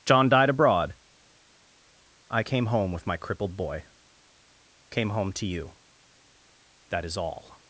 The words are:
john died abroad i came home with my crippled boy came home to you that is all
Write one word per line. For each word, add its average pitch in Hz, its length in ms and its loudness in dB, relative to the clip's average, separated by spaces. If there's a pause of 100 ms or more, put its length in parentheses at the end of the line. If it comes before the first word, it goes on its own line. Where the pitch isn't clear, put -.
john 131 240 6
died 131 200 6
abroad 117 460 2 (1300)
i 113 140 -2
came 123 240 -2
home 107 260 0
with 85 160 -6
my 90 80 -2
crippled 92 400 -8
boy 78 300 -8 (1040)
came 110 220 -4
home 101 220 -4
to - 120 -8
you 82 280 -6 (1160)
that 87 160 -6
is 85 120 -8
all - 400 -10 (120)